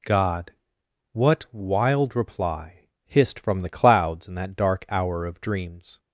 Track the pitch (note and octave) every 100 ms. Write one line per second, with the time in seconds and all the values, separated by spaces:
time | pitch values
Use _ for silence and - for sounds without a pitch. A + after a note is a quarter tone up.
0 | - G2+ F#2 F2 F2 _ _ _ _ _
1 | _ A2 C3+ D#3+ - A2 F#2+ F#2+ B2 C#3+
2 | C3+ A#2+ A2 - F2 D#2 D#2 - _ _
3 | _ C#3+ B2 - - F#2+ F2 - B2 G#2+
4 | E2 E2 - F2+ F#2 G2 G2 F#2+ - G2+
5 | F2+ E2+ E2+ E2 G#2+ G2+ F2 E2+ - -
6 | _